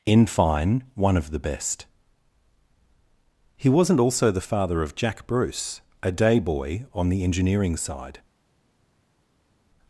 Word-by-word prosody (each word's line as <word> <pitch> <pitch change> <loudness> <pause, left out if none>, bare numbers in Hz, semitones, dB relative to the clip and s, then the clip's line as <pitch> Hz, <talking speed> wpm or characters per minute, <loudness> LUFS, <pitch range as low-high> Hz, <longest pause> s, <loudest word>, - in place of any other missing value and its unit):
In 110 +2 +7
fine, 95 - +1
one 100 -3 +2
of 80 -4 -1
the 75 -1 -6
best. - - -4 1.7
He 135 - +2
wasn't 180 +6 +5
also 120 -1 +4
the 95 -1 -3
father 90 -5 -2
of 75 -3 -6
Jack - - -4
Bruce, - - -3 0.2
a 95 - -1
day 110 +5 +4
boy 80 - -5
on 90 -5 -2
the 95 +1 -1
engineering 95 -1 0
side. - - -8
95 Hz, 125 wpm, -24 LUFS, 85-115 Hz, 1.7 s, In